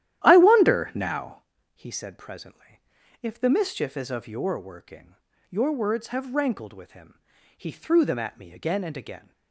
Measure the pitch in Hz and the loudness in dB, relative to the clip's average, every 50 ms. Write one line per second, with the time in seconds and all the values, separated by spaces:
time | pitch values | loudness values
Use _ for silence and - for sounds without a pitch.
0 | _ _ _ _ - 240 349 370 339 403 466 440 370 208 110 87 82 - - 101 | _ _ _ _ 6 8 8 10 10 8 8 8 6 4 4 0 -2 -6 -6 -4
1 | 95 87 82 147 65 - - _ _ _ _ _ _ _ _ _ - 123 - - | -4 -2 -4 -4 -6 -10 -16 _ _ _ _ _ _ _ _ _ -16 -14 -12 -12
2 | 107 101 92 - - - 98 90 - 95 - _ _ _ _ _ _ _ _ _ | -12 -14 -14 -16 -16 -14 -14 -14 -16 -20 -20 _ _ _ _ _ _ _ _ _
3 | _ _ _ _ - 226 214 - - 247 269 415 392 - - - 156 131 - 143 | _ _ _ _ -10 -10 -6 0 2 2 4 2 2 -2 -2 -6 -6 -4 -4 -8
4 | 131 127 131 120 - - 107 117 156 190 165 107 90 95 87 85 _ _ - 80 | -6 -6 -6 -8 -8 -8 -8 -6 -4 -4 -4 -6 -8 -12 -16 -18 _ _ -20 -20
5 | 78 - _ _ _ _ _ _ _ _ - 190 254 302 302 254 214 202 220 233 | -20 -20 _ _ _ _ _ _ _ _ -4 -2 -2 -2 -2 -2 -2 -2 -2 -4
6 | - - 240 262 269 262 247 294 285 269 202 - 113 101 98 95 90 _ - 92 | -6 -8 -8 -8 -8 -4 -4 -2 -2 -2 -4 -4 -10 -14 -14 -16 -18 _ -18 -20
7 | 85 - _ _ _ _ _ _ _ _ _ _ - 165 - - - - 339 349 | -20 -20 _ _ _ _ _ _ _ _ _ _ -12 -12 -12 -12 -2 2 2 2
8 | 302 160 - 120 113 107 _ - 98 87 85 90 - 156 185 202 190 165 143 143 | 4 2 -2 -4 -6 -8 _ -14 -20 -18 -18 -8 -4 -4 -4 -4 -6 -6 -10 -10
9 | - - 95 87 _ _ _ _ _ _ | -12 -12 -16 -16 _ _ _ _ _ _